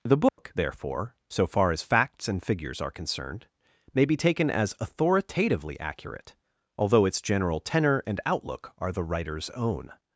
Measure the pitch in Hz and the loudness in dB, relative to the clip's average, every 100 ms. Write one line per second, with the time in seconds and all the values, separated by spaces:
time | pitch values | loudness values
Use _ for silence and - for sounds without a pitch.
0 | 110 143 254 _ - - 76 - 71 65 | 4 4 4 _ -8 -4 -4 -4 -6 -6
1 | 113 _ _ - 92 - 92 80 - 117 | -6 _ _ -2 0 2 2 0 2 2
2 | 127 _ - 98 - 95 71 67 71 - | 2 _ -6 -4 -2 -4 -4 -8 -8 -6
3 | 82 - 65 95 - _ _ _ _ 131 | -8 -8 -8 -10 -14 _ _ _ _ 0
4 | 143 151 170 170 156 101 107 - - - | 2 2 0 2 0 2 -2 -2 -10 0
5 | 160 185 - - 220 98 76 71 78 - | 2 2 0 -2 0 0 -4 -8 -8 -10
6 | - - - _ _ _ _ - 104 113 | -14 -14 -16 _ _ _ _ -2 4 6
7 | 95 - - 101 90 80 - 165 147 135 | 6 2 0 2 2 -2 0 2 2 2
8 | - 101 - 180 - 65 - _ 90 92 | 0 -4 -2 -4 -4 -10 -12 _ -4 -4
9 | 82 85 78 78 - - 117 78 65 - | -2 -4 -4 -6 -8 -4 -2 -2 -8 -18
10 | _ | _